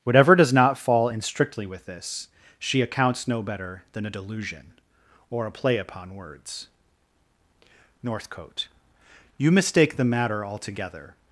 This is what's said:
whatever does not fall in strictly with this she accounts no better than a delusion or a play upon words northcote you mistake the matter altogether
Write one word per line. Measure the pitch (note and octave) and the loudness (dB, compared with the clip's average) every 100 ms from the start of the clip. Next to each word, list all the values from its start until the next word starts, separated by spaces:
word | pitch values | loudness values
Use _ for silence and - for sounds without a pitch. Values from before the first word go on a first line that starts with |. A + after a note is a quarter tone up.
whatever | - B2+ C#3 | 6 6 8
does | F3+ C#3 | 8 8
not | C3 B2+ C3+ | 6 4 2
fall | - A#2+ A#2 | 2 2 2
in | A2+ | -2
strictly | - - C#3 - G2 | -8 -2 -4 -4 -10
with | F#2 - | -12 -14
this | F2 - - - _ _ _ | -14 -12 -12 -14 _ _ _
she | - C3 | -2 0
accounts | A#2+ - B2+ B2 - | 0 2 0 0 -4
no | A#2 | -4
better | G#2 G2+ F#2 F#2 _ | -6 -8 -10 -14 _
than | A2 G#2 | -10 -8
a | |
delusion | G2+ F#2+ A2 G2 D#2+ - _ _ _ _ _ _ | -8 -10 -10 -10 -12 -20 _ _ _ _ _ _
or | A#2+ A2 | -6 -6
a | |
play | - C3+ A#2 | -2 0 0
upon | F#2 F#2+ F2+ | -4 -14 -16
words | G2 E2+ D2 - - - _ _ _ _ _ _ _ _ _ _ _ _ _ | -16 -16 -18 -14 -16 -16 _ _ _ _ _ _ _ _ _ _ _ _ _
northcote | A#2+ G#2+ - - D#2+ - - _ _ _ _ - _ _ | -8 -6 -8 -16 -12 -10 -10 _ _ _ _ -20 _ _
you | C#3+ | 4
mistake | F#3+ - F3 D#3 - | 4 4 4 2 2
the | |
matter | B2 A#2+ A#2+ G#2+ | -2 0 -2 -4
altogether | G2+ G#2 - G2+ F#2 E2+ C#2+ _ _ | -6 -10 -10 -10 -10 -12 -18 _ _